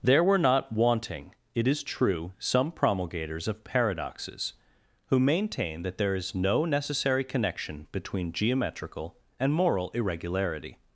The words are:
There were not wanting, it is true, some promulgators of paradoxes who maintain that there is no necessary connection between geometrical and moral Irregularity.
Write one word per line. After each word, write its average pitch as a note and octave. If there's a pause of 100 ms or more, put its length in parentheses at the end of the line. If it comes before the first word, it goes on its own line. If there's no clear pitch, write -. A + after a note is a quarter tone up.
There C#3+
were F#3+
not C3+
wanting, A2 (180)
it A#2
is C#3+
true, F#2
some C3+
promulgators E2+
of G#2+
paradoxes - (540)
who C3
maintain C3
that F#2
there G2
is F#2
no G2+
necessary C#3+
connection G2+
between F#2
geometrical F#2+ (240)
and C#3
moral C3
Irregularity. F2 (180)